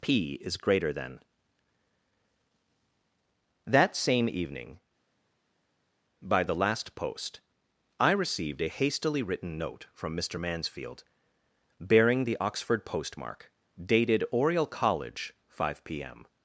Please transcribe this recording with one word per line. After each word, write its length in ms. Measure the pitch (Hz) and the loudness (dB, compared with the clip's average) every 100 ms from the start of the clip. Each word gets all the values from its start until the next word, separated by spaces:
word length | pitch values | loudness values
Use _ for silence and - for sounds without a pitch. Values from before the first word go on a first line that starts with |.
p 380 | - 131 76 69 | 2 2 2 -4
is 160 | - - | -8 -2
greater 340 | - 98 82 | 2 4 2
than 280 | 71 64 64 _ _ _ _ _ _ _ _ _ _ _ _ _ _ _ _ _ _ _ _ _ _ _ _ - | -2 -8 -12 _ _ _ _ _ _ _ _ _ _ _ _ _ _ _ _ _ _ _ _ _ _ _ _ 2
"That 280 | 127 - | 4 4
same 320 | - - 123 117 | 2 2 2 2
evening, 520 | - 80 64 60 82 _ _ _ _ _ _ _ _ _ _ _ _ _ _ | 0 -4 -6 -12 -18 _ _ _ _ _ _ _ _ _ _ _ _ _ _
by 200 | 95 95 | 0 2
the 120 | 85 | 2
last 400 | 85 95 113 - | 2 2 0 -6
post, 460 | - 78 - - - _ _ _ _ _ _ | -6 -8 -6 -12 -14 _ _ _ _ _ _
I 100 | 131 | 2
received 500 | 202 175 - 78 69 | 2 -2 -4 -4 -2
a 60 | 80 | -4
hastily 520 | - 139 - 160 147 | 0 -2 0 -2 -2
written 380 | 101 90 90 80 | -2 -4 -4 -4
note 280 | 78 60 - | -6 -8 -20
from 220 | - 82 | -8 -6
Mister 240 | 82 - 85 | -4 -4 -4
Mansfield, 680 | 87 85 80 - 62 - _ _ _ _ _ _ _ _ | -4 -4 -6 -10 -12 -14 _ _ _ _ _ _ _ _
bearing 440 | 98 110 113 127 | 6 6 8 2
the 120 | 120 110 | 0 -2
Oxford 440 | 101 - - 113 | -2 -4 -2 -2
postmark, 680 | - 82 78 - 60 52 - _ _ - | 0 -6 -6 -10 -12 -12 -20 _ _ -16
dated 420 | 90 117 117 110 - | 2 4 4 2 2
Oriel 340 | 120 147 175 151 | 2 2 0 -2
College, 680 | - 117 82 62 - - _ _ | 0 0 0 -4 -10 -12 _ _
five 380 | - 76 71 | -4 -4 -4
P 180 | - 76 | -8 -8
M. 240 | 67 60 - _ | -8 -14 -20 _